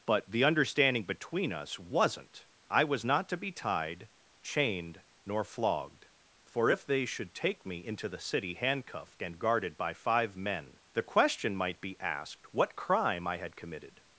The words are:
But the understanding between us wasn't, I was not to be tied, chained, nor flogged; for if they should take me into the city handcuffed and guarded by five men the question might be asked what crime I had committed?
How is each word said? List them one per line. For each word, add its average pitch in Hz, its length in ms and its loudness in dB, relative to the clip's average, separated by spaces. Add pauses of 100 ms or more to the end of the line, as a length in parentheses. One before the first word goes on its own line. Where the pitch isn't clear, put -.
But 107 240 2
the 113 140 4
understanding 139 600 4
between 107 500 -4
us 73 260 -8
wasn't, 117 680 -2 (240)
I 120 140 4
was 135 220 0
not 143 260 2
to 180 80 -2
be 196 140 -8
tied, 87 560 -4 (340)
chained, 92 600 -2 (240)
nor 104 180 -2
flogged; 85 640 -2 (380)
for 117 260 2
if 151 160 0
they 135 200 0
should 104 280 -6
take - 320 -2
me 87 200 -6
into 107 220 -6
the 90 100 -6
city 101 360 -4
handcuffed 123 680 -4
and 87 160 -8
guarded 107 400 0
by 85 160 -2
five 113 420 0
men 92 440 -6 (140)
the 113 80 2
question 196 520 2
might 92 260 -2
be 95 200 -8
asked 78 520 -6
what - 240 0
crime 127 520 2
I 87 100 -2
had 87 180 -8
committed? 78 460 -12 (160)